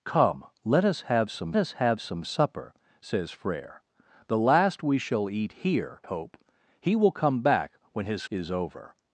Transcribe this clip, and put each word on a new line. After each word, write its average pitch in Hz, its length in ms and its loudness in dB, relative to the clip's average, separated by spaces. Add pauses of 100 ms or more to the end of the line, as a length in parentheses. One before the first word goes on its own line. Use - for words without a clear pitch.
"Come, 101 420 2 (200)
let 143 180 4
us 202 180 0
have 113 280 0
some - 260 -6
us 214 180 0
have 117 280 0
some 85 260 -8
supper," - 500 -2 (260)
says 92 320 -4
Frere. 78 500 -8 (460)
"The 110 100 0
last 156 460 2
we 139 140 0
shall 107 300 -2
eat 104 240 -4
here, 110 500 -4
hope. - 360 -10 (440)
He 208 160 0
will 214 140 6
come 131 320 0
back 113 300 2 (200)
when 101 140 -4
his 104 240 -4
is 90 200 -6
over." 90 460 -6 (180)